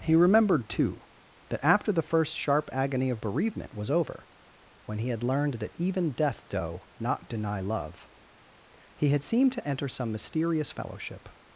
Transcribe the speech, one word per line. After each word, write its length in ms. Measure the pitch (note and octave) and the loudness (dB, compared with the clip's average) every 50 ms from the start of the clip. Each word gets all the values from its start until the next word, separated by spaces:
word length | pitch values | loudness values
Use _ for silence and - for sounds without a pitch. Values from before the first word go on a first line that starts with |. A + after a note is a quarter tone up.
He 140 | - D#3+ D#3+ | 4 6 6
remembered, 520 | D#3+ F3 F3+ G3+ A3+ A3 G3 F#3 C#3 A2+ | 6 8 8 6 6 6 4 2 2 2
too, 360 | - - - C#3 F#2 - - - - - - - - _ - - - | -2 0 0 0 0 0 -6 -14 -20 -20 -20 -20 -20 _ -20 -8 -6
that 140 | A#2+ - - | -6 0 2
after 280 | D3 F3+ G#3 - - | 4 2 4 2 0
the 100 | F#3+ E3+ | 0 0
first 340 | - - - E3 D#3+ - - | 0 2 2 2 2 0 -2
sharp 340 | - - - C#3 D3+ D3+ - - | -4 0 2 2 2 0 -2 -4
agony 360 | C3 C3+ C#3 C#3 B2+ C3 C3 | -2 -2 0 0 0 0 0
of 120 | B2 G#2+ | -2 -2
bereavement 540 | - G#2+ G2 C3+ G#3 A3+ - - - - - | -2 -2 0 0 -2 -2 -2 -6 -10 -8 -8
was 160 | G#2 G#2 A2 | -6 -2 0
over; 360 | C#3+ F3 D#3 - - - - - - - - - - - - - - - - | 0 0 0 -2 -6 -14 -16 -20 -20 -20 -20 -20 -20 -20 -20 -20 -20 -20 -10
when 120 | - G#2+ | -8 -6
he 120 | G#2 A2+ B2+ | -4 -2 -2
had 140 | A#2+ A2 A#2+ | -2 -2 0
learned 320 | B2 C3 C#3+ D3 D3 B2+ | 0 0 0 0 -2 -2
that 200 | A2 G#2+ - - | -4 -6 -8 -4
even 340 | - E3+ F#3 F#3 F#3+ F3 D#3 | -2 -2 -2 0 0 -2 -2
Death 360 | B2 - D3+ C#3+ B2 - - - | 0 0 0 0 0 -4 -8 -4
doe 380 | F2+ F2+ E2+ E2 E2 F#2 - - - - | -4 -2 -2 -4 -6 -8 -12 -16 -10 -6
not 300 | A2+ A#2+ C3+ - - - | -2 -2 -2 -2 -4 -8
deny 320 | A#2 A2 G#2+ G#2 G#2 G2 | -6 -4 -2 -2 -2 -2
Love, 480 | F#2+ G2 A2 G2+ D2+ D#2 F2+ - - - - - - - - - - - - - - - - - - - - | -2 -2 -4 -4 -4 -8 -12 -16 -20 -20 -20 -20 -20 -20 -20 -20 -20 -20 -20 -20 -20 -20 -20 -20 -20 -20 -4
he 140 | - D3+ C#3+ | 0 2 2
had 140 | C#3+ C#3+ - | 2 2 0
seemed 280 | - A3+ A#3+ C#4 C4 - | 2 2 4 4 4 2
to 140 | - - | 0 -4
enter 200 | D3 C#3+ - D3 | -4 -4 -4 -4
some 240 | C3 - - B2 A2+ | -4 -2 -2 -2 -2
mysterious 600 | G#2+ G#2 - - - D#3 E3 E3+ E3 D#3 D3 - | -2 -4 -4 -2 -2 0 0 2 0 0 -2 -2
fellowship. 580 | - - - - - - - - - G2+ - - - - - - - | -4 -6 -8 -8 -8 -8 -8 -10 -10 -12 -14 -20 -20 -20 -20 -20 -20